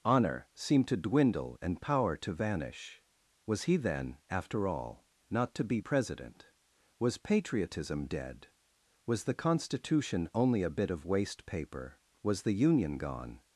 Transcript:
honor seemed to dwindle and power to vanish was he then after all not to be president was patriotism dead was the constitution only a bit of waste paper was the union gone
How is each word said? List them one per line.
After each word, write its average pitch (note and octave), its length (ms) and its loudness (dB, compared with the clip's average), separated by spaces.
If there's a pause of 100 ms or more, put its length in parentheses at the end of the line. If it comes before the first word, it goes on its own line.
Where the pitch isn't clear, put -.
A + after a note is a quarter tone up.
honor G#2+ 520 4
seemed C3+ 320 4
to B2 100 0
dwindle F#2 640 2
and F2 180 -2
power B2 380 0
to - 160 -6
vanish E2 680 -6 (420)
was G#2+ 180 -2
he F3+ 140 2
then C#2+ 400 -2 (120)
after G2 380 -2
all B1 380 -6 (240)
not A#2+ 260 0
to - 80 -2
be G#2+ 180 0
president F2+ 720 -4 (520)
was A#2+ 180 2
patriotism E2+ 920 -2
dead C2 420 -8 (580)
was A#2 180 -2
the C3 100 -2
constitution C#3+ 1000 0
only A#2 280 4
a E2+ 60 0
bit F2+ 220 0
of D#2+ 140 -4
waste G2 420 -2
paper C2+ 520 -8 (240)
was G#2 200 0
the A2 100 2
union G#2 460 4
gone B1 420 -6 (140)